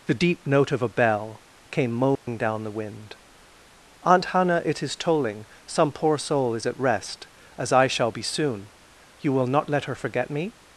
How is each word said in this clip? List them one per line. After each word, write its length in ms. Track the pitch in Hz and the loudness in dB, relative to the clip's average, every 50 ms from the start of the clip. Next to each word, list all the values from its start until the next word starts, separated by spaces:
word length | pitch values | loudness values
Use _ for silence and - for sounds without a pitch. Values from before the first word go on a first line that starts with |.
| _ | _
The 60 | - 147 | -2 0
deep 340 | 110 175 175 175 - - | 2 2 0 0 0 -2
note 240 | 139 139 139 139 - | 2 4 4 4 2
of 100 | 147 117 | 0 -2
a 80 | 127 110 | -2 -2
bell 520 | - - 120 113 110 104 107 110 110 - - - - - - - | 2 2 4 4 4 0 -2 -8 -12 -16 -20 -20 -20 -20 -20 -6
came 220 | - 160 135 117 | -2 -2 0 0
moaning 460 | 117 120 131 135 139 - - 127 117 | 0 0 2 2 0 0 -2 -8 -6
down 260 | 107 120 110 110 107 110 | -2 -2 -2 -2 -4 -6
the 80 | 107 | -8
wind. 440 | 104 110 107 104 107 110 110 113 - - - - - - - - - - - - - - - - - - - | -8 -8 -8 -8 -12 -16 -16 -18 -20 -20 -20 -20 -20 -20 -20 -20 -20 -20 -20 -20 -20 -20 -20 -20 -20 -4 4
"Aunt 220 | 170 180 180 180 | 6 6 6 4
Hannah, 360 | - - 185 185 180 170 170 - | 2 0 2 2 4 2 2 0
it 160 | 165 147 - | -2 -2 -2
is 140 | 156 135 - | -4 -8 -6
tolling. 500 | - - 175 165 151 135 110 101 107 110 - - - - | -4 0 0 0 2 0 -2 -4 -8 -14 -18 -20 -20 -18
Some 260 | - - - 165 147 | -4 2 2 2 2
poor 260 | - - 160 156 151 | 0 0 0 0 2
soul 380 | 135 - - 156 139 131 120 113 | 0 -2 -2 0 0 2 0 -2
is 100 | 113 - | -2 -4
at 140 | 123 117 - | -4 -4 0
rest. 480 | 127 131 113 95 - - - - - - - - - - - | 0 2 2 0 -2 -8 -14 -14 -16 -20 -20 -20 -20 -20 -10
As 140 | - 135 - | -8 -2 2
I 160 | 139 127 131 | 4 4 4
shall 240 | 127 - - 127 113 | 4 2 0 -2 -2
be 120 | 104 117 | -2 -4
soon. 480 | 104 - - - 156 143 117 98 101 107 - - - - - - - - - - | -8 -6 -4 -2 -2 -2 -2 -4 -10 -16 -20 -20 -20 -20 -20 -20 -20 -20 -18 -4
You 120 | - 147 | -2 0
will 160 | 131 135 127 | 2 2 2
not 220 | 123 135 147 - - | 2 2 0 0 0
let 160 | 147 143 - | -2 -2 -2
her 100 | - 127 | -4 -8
forget 340 | - - 120 - 123 123 - | -6 -6 -4 -2 -4 -4 -2
me?" 240 | 147 147 165 214 - - - - - | -4 -6 -6 -6 -10 -16 -20 -20 -20